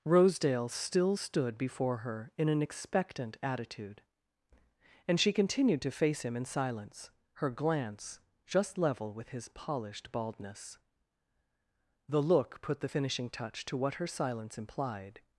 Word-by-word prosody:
Rosedale 155 -8 +6
still 185 +10 +2
stood 135 - -1
before 130 -1 -1
her 115 +3 -7
in 155 -1 +3
an 150 -1 +4
expectant 150 - -2
attitude, 115 -6 -6 1.0
and 175 -1 +4
she 205 -1 +7
continued 210 - +4
to 135 - -1
face 150 +2 +2
him 120 -1 -4
in 125 +1 -3
silence, 125 -7 -4 0.2
her 145 - -1
glance 125 -6 -2 0.3
just 190 +1 +1
level 130 -11 +1
with 115 +4 -12
his 120 -3 -8
polished 115 -9 -6
baldness. 105 -3 -7 1.3
The 150 +1 +3
look 170 +4 +4
put 150 -2 -3
the 140 - -2
finishing 135 -4 -1
touch 115 0 -7
to 140 - -2
what 140 +2 0
her 175 - -3
silence 120 -8 -4
implied. 110 -4 -6
130 Hz, 140 wpm, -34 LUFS, 115-155 Hz, 1.3 s, she